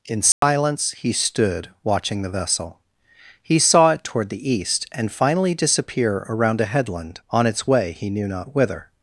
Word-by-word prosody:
In 110 -3 -5
silence 145 +4 +3
he - - -3
stood - - 0
watching 100 -2 -2
the 95 - -6
vessel. 90 -2 -3 0.6
He 160 0 +2
saw 160 +1 +7
it 160 - -5
toward 110 -5 -4
the 135 - -8
east 110 -9 -1
and 110 -2 -5
finally 170 - +1
disappear 130 - 0
around 110 0 0
a - - +1
headland 90 - -5
on 115 +1 +2
its 115 +3 -2
way 120 -10 +2
he 100 +6 -8
knew 100 0 -4
not 90 -3 -9
whither. - - -1
115 Hz, 175 wpm, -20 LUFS, 100-145 Hz, 0.6 s, saw